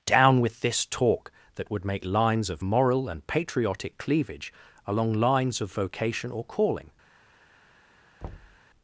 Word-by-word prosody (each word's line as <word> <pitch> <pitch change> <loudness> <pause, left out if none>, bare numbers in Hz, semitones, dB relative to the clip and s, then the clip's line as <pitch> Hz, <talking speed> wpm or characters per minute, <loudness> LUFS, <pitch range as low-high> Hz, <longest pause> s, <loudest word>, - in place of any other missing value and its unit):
"Down 130 -1 +8
with 115 -1 -2
this 120 -1 +1
talk - - 0 0.3
that - - -8
would 105 -2 -5
make 100 -1 -4
lines 110 +2 +1
of 90 0 -7
moral 125 +6 +2
and - - -10
patriotic 125 - -2
cleavage - - -2 0.3
along 110 +2 0
lines 130 +2 +2
of 105 -4 -5
vocation 110 +5 -3
or 115 +1 -7
calling. 215 - -2
115 Hz, 130 wpm, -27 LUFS, 105-130 Hz, 0.3 s, Down